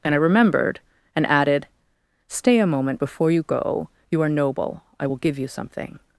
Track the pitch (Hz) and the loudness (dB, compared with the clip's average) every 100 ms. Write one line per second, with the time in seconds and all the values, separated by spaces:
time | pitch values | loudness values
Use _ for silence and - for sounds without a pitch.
0 | 151 147 160 208 226 135 - - _ _ | 0 2 4 6 6 4 -2 -6 _ _
1 | _ - 156 143 143 143 - _ _ _ | _ -4 2 2 2 0 -4 _ _ _
2 | _ _ _ - - 233 190 139 135 131 | _ _ _ -2 2 4 2 0 -2 -4
3 | 139 - 160 165 160 127 - - - _ | -6 -2 0 0 0 -4 -2 -4 -8 _
4 | _ 156 156 147 139 135 - - _ _ | _ -2 0 0 -2 -2 -6 -8 _ _
5 | 139 135 165 139 131 - - - - - | -6 -2 -4 -4 -8 -10 -12 -12 -12 -16
6 | _ | _